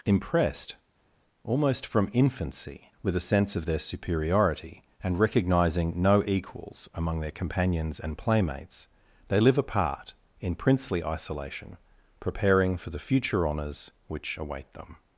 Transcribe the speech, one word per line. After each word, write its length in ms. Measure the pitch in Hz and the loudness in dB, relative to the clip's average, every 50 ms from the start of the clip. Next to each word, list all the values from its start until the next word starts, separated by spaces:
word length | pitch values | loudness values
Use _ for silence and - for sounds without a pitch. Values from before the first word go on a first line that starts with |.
| - | 4
Impressed, 720 | 107 101 92 - - - 170 143 76 - - - - - _ _ _ _ _ _ _ _ _ _ _ _ _ _ | 2 2 2 2 0 2 2 2 2 0 -4 -10 -10 -12 _ _ _ _ _ _ _ _ _ _ _ _ _ _
almost 440 | 107 117 143 151 139 127 - - | -2 0 2 2 2 0 0 -4
from 200 | - - 113 98 92 | 0 2 2 2 4
infancy, 800 | - 120 135 135 - - 92 69 - - - - 71 - - _ _ _ | 4 4 4 4 2 -2 -6 -6 -6 -8 -10 -10 -14 -16 -18 _ _ _
with 140 | - 101 85 | -4 0 0
a 100 | 90 - | 0 0
sense 300 | - 107 101 101 98 - | 2 4 2 4 2 0
of 100 | 104 78 | -4 -2
their 140 | 85 80 78 | 0 -2 -2
superiority, 1040 | - - - 82 - - 87 80 78 80 90 104 104 87 73 - - - - - _ _ _ _ | -2 -6 -8 -8 -4 -2 -2 0 0 2 4 4 4 2 0 -2 -8 -16 -18 -20 _ _ _ _
and 160 | - 95 90 | -4 -2 2
recognizing 840 | 87 107 107 - 117 90 90 90 87 87 82 78 87 82 82 85 87 | 2 2 2 2 0 2 4 4 4 4 4 2 0 0 0 0 2
no 220 | 92 98 101 101 - | 4 6 6 6 4
equals 600 | 101 98 95 - - - - - - - - - - | 2 0 -2 -2 -6 -14 -14 -14 -14 -14 -14 -16 -12
among 280 | - 85 82 82 80 80 | -6 -4 -2 -2 -2 -2
their 100 | 78 78 | -4 -6
companions 680 | - - 90 80 - 95 90 92 87 82 80 80 76 | -6 -6 -6 -2 0 0 2 2 2 0 -2 -2 -4
and 220 | - - 78 78 - | -6 -6 -8 -8 -4
playmates, 680 | - 117 110 110 95 78 67 67 - - - - - _ _ _ _ _ _ _ _ - | 0 2 2 2 2 0 -2 -8 -12 -12 -12 -14 -14 _ _ _ _ _ _ _ _ 0
they 100 | 98 101 | 2 6
live 180 | 113 131 127 | 6 6 4
apart 580 | 143 127 - - 104 87 73 67 - - - - _ _ _ _ _ | 4 -2 0 0 0 0 0 -2 -6 -12 -20 -20 _ _ _ _ _
in 160 | - 92 85 | -6 -6 -6
princely 480 | - - 127 135 131 - - 98 87 82 | 0 4 4 4 4 2 -2 -2 -2 -2
isolation, 720 | 78 80 80 - - 78 73 69 69 - - - - - - _ _ _ _ _ _ _ _ | -2 -4 -4 -6 -8 -6 -8 -8 -8 -10 -12 -14 -16 -20 -20 _ _ _ _ _ _ _ _
preparing 580 | - - - - 104 98 95 95 92 92 92 | -6 -6 -4 0 4 6 6 6 4 2 0
for 140 | 90 - 87 | -4 -6 -8
the 80 | 82 82 | -10 -10
future 480 | - - 127 135 127 - - 95 85 | -4 0 0 0 0 0 0 0 0
honors 460 | 76 76 76 73 73 71 - - - _ _ _ _ | 0 -2 -2 -6 -6 -8 -8 -12 -12 _ _ _ _
which 280 | 80 76 - - - - | -10 -8 -6 -8 -8 -8
await 340 | 80 73 69 67 65 _ | -8 -8 -8 -10 -12 _
them. 240 | _ - - - 78 - _ _ _ | _ -18 -18 -16 -20 -20 _ _ _